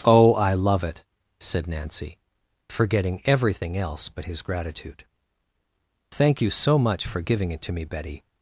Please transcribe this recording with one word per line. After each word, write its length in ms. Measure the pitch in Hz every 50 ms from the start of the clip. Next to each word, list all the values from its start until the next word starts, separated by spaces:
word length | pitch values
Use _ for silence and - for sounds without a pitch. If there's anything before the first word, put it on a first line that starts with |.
| -
"Oh, 300 | 120 113 113 113 113 110
I 200 | 104 104 95 95
love 280 | 92 95 101 98 92 87
it," 200 | 82 - - _ _ _ _ _ _ _ _
said 280 | - - - 90 76
Nancy, 500 | 85 80 78 73 73 - - - 73 - _ _ _ _ _ _ _ _ _ _ _
forgetting 540 | - - 117 98 110 104 92 92 92 - _
everything 500 | - 139 131 123 107 90 - - 85 87
else 320 | 98 95 80 76 76 - -
but 180 | _ - 78
his 160 | 85 85 80
gratitude. 600 | - - 92 87 82 82 78 - - - - - - _ _ _ _ _ _ _ _ _ _ _ _ _ _ _ _ _ _ _ _ _
"Thank 320 | - - 147 151 143 -
you 100 | 123 101
so 280 | - - - 143 151 151
much 280 | 123 113 98 - -
for 140 | - - 90
giving 300 | 80 - 117 104 95 87
it 120 | 80 78
to 100 | - -
me 120 | 87 82 80
Betty." 400 | 76 - 78 73 78 73 - _ _ _ _